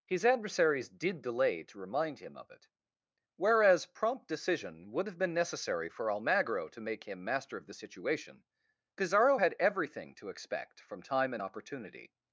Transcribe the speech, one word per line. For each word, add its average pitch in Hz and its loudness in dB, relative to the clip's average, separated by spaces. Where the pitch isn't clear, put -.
His 185 -2
adversaries 185 4
did 170 -4
delay 120 0
to - -16
remind 131 -4
him 76 -12
of 60 -14
it. - -20
Whereas 202 6
prompt - -4
decision 101 -4
would 180 -2
have 185 -10
been 175 0
necessary 104 -2
for 113 -2
Almagro 113 0
to - -14
make 110 -6
him 92 -8
master 123 -4
of 78 -12
the 95 -14
situation, 98 -8
Pizarro 208 4
had 185 4
everything 160 -2
to 98 -10
expect - -8
from 95 -14
time 131 0
and 104 -4
opportunity. 98 -10